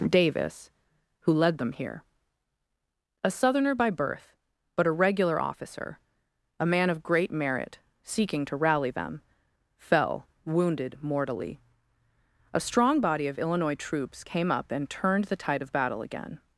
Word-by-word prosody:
Davis, 175 -5 +2 0.5
who 165 - +4
led 165 +1 +4
them 120 -4 -3
here, - - -8 1.2
a - - +4
Southerner 275 +7 +3
by 240 -3 +3
birth, 145 -7 -4 0.4
but 175 -1 +3
a - - +5
regular 185 0 +3
officer, - - -6 0.6
a 160 - +1
man 180 +2 +4
of 160 -2 -2
great 170 +3 +2
merit, 140 -5 -3 0.2
seeking 185 -10 -1
to 140 - -6
rally 150 -3 +3
them, 85 -9 -7 0.6
fell, - - +1 0.2
wounded 160 -6 0
mortally. 140 -3 -3 0.9
A - - +2
strong 245 - +4
body 150 - +1
of 140 - -6
Illinois 165 -3 0
troops 140 -3 -6
came 175 0 -1
up - - -1
and 140 -1 -3
turned 195 +2 +1
the 195 -1 -3
tide 145 -2 -2
of 135 -1 -10
battle 130 -4 0
again. - - -10
160 Hz, 145 wpm, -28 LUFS, 140-180 Hz, 1.2 s, a